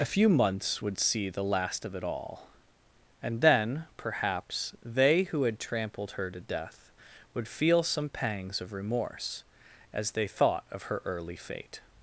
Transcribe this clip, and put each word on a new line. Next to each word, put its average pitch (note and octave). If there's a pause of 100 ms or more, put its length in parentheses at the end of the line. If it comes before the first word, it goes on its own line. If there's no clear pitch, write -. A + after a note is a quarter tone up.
A C#3+
few G#3+
months G#2
would G2+
see G2+
the G2
last F#2+
of F#2+
it F#2
all, - (720)
and A#2
then, C3+ (140)
perhaps, - (120)
they C3+
who D#3+
had A2+
trampled A2
her F#2
to F2+
death E2+ (420)
would A#2
feel E3
some D3
pangs G2
of F#2+
remorse G#2 (500)
as G#2+
they G#2+
thought G#2+
of G2
her G#2
early F2
fate. - (220)